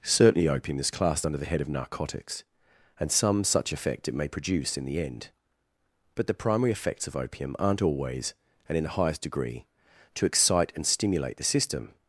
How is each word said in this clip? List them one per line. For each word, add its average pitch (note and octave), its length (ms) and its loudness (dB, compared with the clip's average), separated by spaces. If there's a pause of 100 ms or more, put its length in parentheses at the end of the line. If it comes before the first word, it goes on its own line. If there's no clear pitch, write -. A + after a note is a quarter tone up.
Certainly F#2+ 440 6
opium C#2 320 0
is C#2 120 -2
classed D#2+ 360 0
under D2+ 120 -2
the C#2+ 80 -6
head D#2 160 0
of C#2+ 60 -4
narcotics, - 760 -8 (540)
and D2+ 140 -2
some G2+ 320 4
such - 280 2
effect - 360 -4
it B1 60 -4
may D2 140 -2
produce D2+ 500 -2
in C2+ 80 -6
the D2 160 -4
end; B1+ 280 -10 (880)
but A2+ 120 -2
the G#2+ 60 -2
primary A#2 380 2
effects - 340 -4
of - 100 -8
opium C2+ 440 -6
aren't G2 220 2
always, C2+ 520 -2 (340)
and D#2 100 0
in D#2+ 60 2
the D#2 60 -4
highest D#2+ 320 0
degree, B1 440 -6 (480)
to - 120 0
excite - 480 2
and D#2+ 120 -6
stimulate E2 500 0
the - 80 -10
system. - 480 -2 (180)